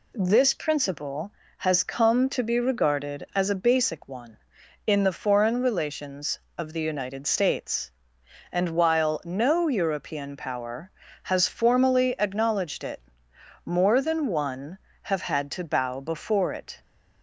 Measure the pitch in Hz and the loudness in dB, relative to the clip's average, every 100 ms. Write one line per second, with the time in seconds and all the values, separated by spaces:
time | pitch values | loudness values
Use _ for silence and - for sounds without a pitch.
0 | _ 247 180 214 269 - - 311 208 170 | _ -2 4 4 4 0 0 0 0 -4
1 | 147 139 196 _ _ _ 185 180 - - | -6 -6 -8 _ _ _ 0 0 0 2
2 | 226 240 262 - 220 240 247 233 156 143 | 4 4 2 -2 0 0 0 2 0 0
3 | 143 143 - 196 190 196 233 262 - 156 | -4 -8 -4 -2 0 2 2 2 0 -6
4 | - 127 117 107 _ _ - _ - 202 | -10 -12 -14 -20 _ _ -20 _ 0 2
5 | 196 180 214 202 214 247 254 196 151 - | 2 0 2 4 4 2 0 0 -4 -6
6 | 143 139 147 - _ - 151 160 156 147 | -10 -8 -8 -8 _ -8 -6 -2 -2 -4
7 | 127 135 143 - 196 139 - - - _ | -6 -6 -4 0 2 0 -4 -8 -8 _
8 | _ _ _ - - 175 175 165 170 160 | _ _ _ -20 -6 -2 0 2 4 4
9 | 156 156 170 180 247 339 330 233 165 151 | 2 -2 -4 -2 2 2 0 0 0 -2
10 | - 151 143 139 131 123 120 123 185 _ | -6 -8 -8 -8 -6 -6 -6 -8 -12 _
11 | - - - 185 - - 233 247 262 254 | -20 -18 -2 0 0 2 4 4 4 4
12 | 254 240 202 202 226 208 170 - 135 - | 2 0 -2 0 0 0 -4 -6 -8 -8
13 | _ _ _ - - - - 175 190 247 | _ _ _ -20 -20 -14 -2 2 4 4
14 | 285 320 285 160 143 131 143 190 _ _ | 2 -2 0 0 -2 -4 -10 -14 _ _
15 | - 190 - 147 143 - 170 147 127 127 | -4 -4 0 -2 -2 -6 -2 0 0 -4
16 | 139 160 - 208 170 110 - - _ _ | -6 -6 0 0 0 -4 -10 -20 _ _
17 | _ _ | _ _